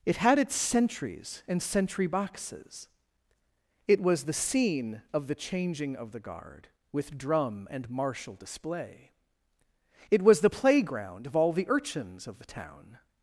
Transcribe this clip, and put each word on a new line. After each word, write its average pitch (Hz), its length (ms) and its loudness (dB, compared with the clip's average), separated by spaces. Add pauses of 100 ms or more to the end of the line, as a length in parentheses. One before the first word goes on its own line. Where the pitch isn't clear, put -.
It 170 120 0
had 247 220 6
its - 160 0
sentries - 920 -2
and 180 140 0
sentry 190 460 0
boxes; - 840 -6 (960)
it 202 140 6
was 175 240 4
the 151 100 -4
scene 139 720 0 (100)
of 147 140 -2
the 147 80 -2
changing 151 640 -4
of 117 160 -12
the 117 60 -12
guard, 82 500 -14 (240)
with 143 260 -6
drum 127 500 -2
and 131 200 -10
martial 127 460 -6
display; 139 760 -12 (1000)
it 208 120 6
was 214 180 8
the 202 80 6
playground 127 760 2
of 131 80 -10
all 165 180 4
the 180 160 -2
urchins 139 580 -4
of 101 120 -14
the - 60 -20
town. 98 540 -16 (240)